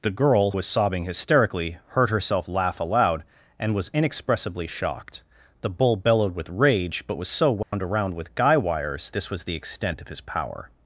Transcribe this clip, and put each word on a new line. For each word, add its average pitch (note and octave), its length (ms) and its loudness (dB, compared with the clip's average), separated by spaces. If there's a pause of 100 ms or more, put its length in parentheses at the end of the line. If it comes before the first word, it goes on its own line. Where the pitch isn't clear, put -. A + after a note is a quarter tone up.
The A2 60 0
girl, G2+ 420 4
was F#2+ 140 0
sobbing F#2 400 2
hysterically, F2+ 720 0 (120)
heard B2 200 2
herself G2+ 380 0
laugh F2+ 320 -2
aloud E2+ 440 2 (360)
and A2 160 -2
was F#2+ 180 -4
inexpressibly A2 720 -2
shocked. - 560 -6 (400)
The G#2+ 80 -2
bull A#2 260 4
bellowed G#2 380 2
with E2+ 160 -6
rage G2 560 2
but E2 120 -6
was F2 100 -4
so D3+ 240 2
wound G2+ 320 -2
around F#2+ 320 -2
with E2 180 -10
guy C#3+ 240 4
wires D2+ 540 -2
this - 180 -4
was F#2+ 140 -6
the F2 120 -6
extent - 440 -4
of - 80 -16
his D2+ 140 -10
power. G1+ 480 -8 (160)